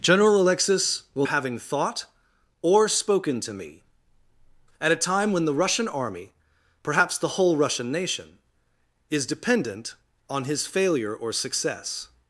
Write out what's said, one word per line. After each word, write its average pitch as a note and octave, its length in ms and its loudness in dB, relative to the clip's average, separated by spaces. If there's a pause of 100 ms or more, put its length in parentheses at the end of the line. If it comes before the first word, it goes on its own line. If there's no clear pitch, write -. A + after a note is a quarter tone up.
General G3+ 400 6
Alexis F3+ 640 2 (100)
will C#3 140 0
having C3 340 -2
thought D#3 480 -4 (560)
or G3+ 260 6
spoken F3+ 540 0
to A2 100 -10
me, F2 300 -14 (960)
at D#3 100 2
a E3 60 4
time G3 380 0
when E3+ 100 2
the D3+ 100 0
Russian G3 320 0
army, A2+ 460 -6 (500)
perhaps E3+ 360 0
the - 180 -2
whole F3+ 220 4
Russian B2+ 340 0
nation, G2+ 460 -8 (720)
is C#3+ 160 -2
dependent C#3+ 680 -2 (360)
on C3+ 140 -2
his C#3+ 220 -4
failure D3+ 480 0
or A2 200 -6
success. - 760 -6 (220)